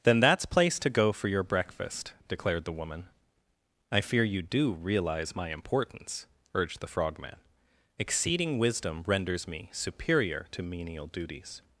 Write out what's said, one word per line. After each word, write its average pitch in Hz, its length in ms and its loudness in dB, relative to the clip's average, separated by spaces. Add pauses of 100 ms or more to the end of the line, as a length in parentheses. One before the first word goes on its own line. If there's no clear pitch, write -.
"Then 117 160 8
that's 143 260 6
place 175 340 2
to 147 100 0
go 110 220 4
for - 160 -4
your 98 160 2
breakfast," - 680 -4 (140)
declared 85 380 -2
the 87 60 -4
woman. 80 360 -8 (840)
"I 101 100 4
fear 117 220 2
you 98 180 0
do 127 320 0
realize 82 600 -2
my 90 140 -4
importance," - 760 -6 (300)
urged 90 240 -2
the - 80 -8
Frogman. 78 480 -4 (640)
"Exceeding 170 580 0
wisdom 104 480 0
renders 92 420 0
me 80 240 -10
superior 98 800 -2
to - 120 -6
menial 85 440 -8
duties." 80 540 -10 (200)